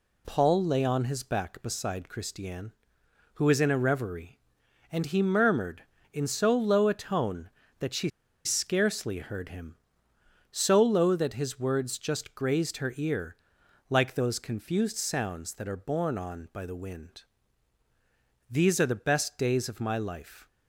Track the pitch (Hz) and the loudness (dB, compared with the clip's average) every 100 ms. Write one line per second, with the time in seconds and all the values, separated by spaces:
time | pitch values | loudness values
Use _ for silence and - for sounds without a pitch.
0 | _ _ - - 143 180 180 135 131 127 | _ _ -6 2 4 4 2 2 2 2
1 | 123 135 - 110 87 - 113 - 107 92 | 0 -4 -2 -4 -4 -8 -8 -6 -4 -6
2 | 87 - - - 95 90 107 _ _ _ | -8 -10 -10 -8 -8 -8 -12 _ _ _
3 | _ _ _ - 147 139 147 135 127 139 | _ _ _ 0 4 4 4 2 2 0
4 | 107 85 85 _ _ _ _ _ _ 165 | -2 -8 -12 _ _ _ _ _ _ -4
5 | 147 185 190 196 233 156 90 85 - _ | 0 0 2 4 4 4 -2 -10 -20 _
6 | _ 151 143 - 214 240 214 202 208 202 | _ -4 -4 2 2 2 4 4 4 0
7 | - 185 113 87 82 _ _ _ 135 - | -2 0 0 -2 -10 _ _ _ -6 -2
8 | 170 _ _ _ - - - 185 208 - | -4 _ _ _ -4 -4 0 2 2 0
9 | - 92 - 101 90 95 80 - _ _ | -6 -6 -6 -8 -8 -10 -12 -16 _ _
10 | _ _ _ _ _ - - 196 233 202 | _ _ _ _ _ -4 4 6 6 6
11 | 170 180 147 117 139 127 131 135 127 - | 4 4 0 0 -4 -2 0 0 -2 -6
12 | - 151 - - 131 147 160 - 131 131 | -4 -6 -6 -4 0 0 0 -4 -6 -4
13 | 156 123 80 - _ _ _ _ _ 131 | -2 -2 -4 -14 _ _ _ _ _ 2
14 | 131 - 123 117 - 110 - 180 220 - | 2 0 0 -2 -6 -8 -2 0 0 -2
15 | - 147 104 85 82 - 101 95 117 151 | -4 -2 -2 -4 -10 -10 -8 -8 -4 -2
16 | 170 110 90 85 80 104 90 90 95 85 | -2 -4 -6 -10 -12 -10 -8 -8 -8 -10
17 | 78 - _ _ _ _ _ _ _ _ | -14 -20 _ _ _ _ _ _ _ _
18 | _ _ _ _ _ 123 180 180 143 110 | _ _ _ _ _ 2 4 4 2 2
19 | - 147 - - 123 127 123 110 110 113 | 2 0 0 -2 2 2 -2 -4 -2 -2
20 | 104 85 69 - - _ | -2 -8 -14 -20 -20 _